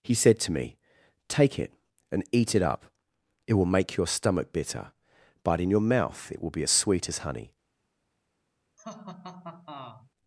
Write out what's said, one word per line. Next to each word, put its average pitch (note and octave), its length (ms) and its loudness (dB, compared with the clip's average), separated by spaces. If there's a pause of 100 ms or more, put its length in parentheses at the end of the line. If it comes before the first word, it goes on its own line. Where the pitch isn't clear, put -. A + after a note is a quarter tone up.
He A#2+ 120 0
said A2+ 240 6
to - 120 -4
me, C2+ 260 -4 (500)
"Take - 320 2
it, - 140 -6 (380)
and G2 200 -2
eat A#2+ 240 2
it F#2+ 80 4
up. D2 220 -2 (640)
It A2+ 60 2
will F#2 240 4
make F#2+ 180 0
your F2 120 0
stomach - 440 0
bitter, B1+ 420 -6 (500)
but E2 180 2
in F2+ 80 0
your G#2+ 180 2
mouth A#2 440 -2
it - 100 -10
will E2 80 -6
be D#2 140 -4
as C#2 100 0
sweet - 380 0
as - 100 -6
honey." B1 320 -10 (2750)